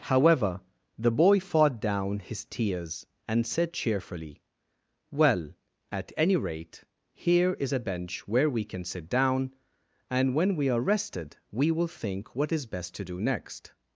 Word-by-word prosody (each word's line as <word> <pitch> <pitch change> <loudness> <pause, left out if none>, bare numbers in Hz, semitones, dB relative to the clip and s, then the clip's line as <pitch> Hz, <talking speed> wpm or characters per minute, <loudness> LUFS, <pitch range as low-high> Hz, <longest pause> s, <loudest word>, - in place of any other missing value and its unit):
However, 130 - +4 0.4
the 120 +1 +3
boy 185 - +6
fought 155 - +3
down 100 -1 -1
his 100 +2 -8
tears, 85 -7 -3 0.2
and 115 +1 +1
said 170 +8 0
cheerfully: 90 - -4 0.7
'Well, 80 -5 +3 0.4
at - - -5
any 175 +5 +4
rate 80 - -5 0.3
here 175 +1 +3
is 140 - -2
a 135 - +1
bench 90 -5 -5
where 125 +9 +3
we 115 -6 -1
can 90 -3 -8
sit 90 -2 -7
down, 130 +1 +2 0.6
and 130 0 +2
when 180 +7 +2
we 145 -4 +1
are 120 -2 +2
rested 195 - -1
we 135 +9 +2
will 165 +1 +1
think 100 - -7
what 145 +4 0
is 155 -4 0
best 90 -6 -7
to 100 - -6
do 90 +1 -7
next. 130 +1 -4
120 Hz, 160 wpm, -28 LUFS, 95-155 Hz, 0.7 s, boy